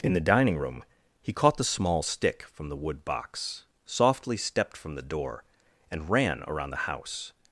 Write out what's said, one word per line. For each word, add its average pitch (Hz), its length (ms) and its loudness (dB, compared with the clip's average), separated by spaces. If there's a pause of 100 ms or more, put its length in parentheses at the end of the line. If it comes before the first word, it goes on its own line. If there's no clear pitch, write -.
In 92 100 4
the 90 60 4
dining 101 380 4
room 65 280 -4 (380)
he - 120 -6
caught - 240 4
the 127 80 0
small 85 380 2
stick - 500 -2
from 76 160 -10
the 71 80 -6
wood 73 280 -6
box, - 600 -8 (200)
softly 123 520 2
stepped - 400 -2
from 78 180 -10
the 69 80 -8
door, 67 420 -6 (460)
and 78 180 -6
ran 104 380 2
around 73 240 -4
the 65 60 -6
house. - 580 -6 (180)